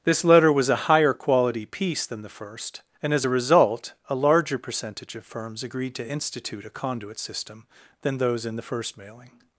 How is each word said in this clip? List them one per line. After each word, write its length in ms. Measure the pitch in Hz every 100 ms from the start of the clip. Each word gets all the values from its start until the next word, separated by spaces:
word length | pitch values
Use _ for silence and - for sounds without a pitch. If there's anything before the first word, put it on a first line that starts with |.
This 200 | - 160
letter 280 | 170 165 160
was 160 | 143 127
a 200 | 117 -
higher 260 | 160 147
quality 520 | 127 - 131 123 117
piece 420 | 104 - 190 151 -
than 160 | 110
the 60 | 104
first, 520 | - 104 113 - - _ _
and 100 | 147
as 140 | 147 127
a 40 |
result, 640 | 127 123 170 113 117 - _ -
a 60 | 131
larger 420 | 143 165 151 131
percentage 560 | - - 110 101 107 113
of 100 |
firms 360 | - 120 110 110
agreed 320 | 123 127 131
to 120 | 127 117
institute 580 | 147 - 123 - 107 107
a 40 |
conduit 500 | - 135 120 104 113
system 460 | - - - 113 - _ _ _
than 160 | 147 135
those 280 | 127 120
in 100 | 113
the 60 | 113
first 360 | - 120 113 -
mailing. 340 | 101 117 123 _ _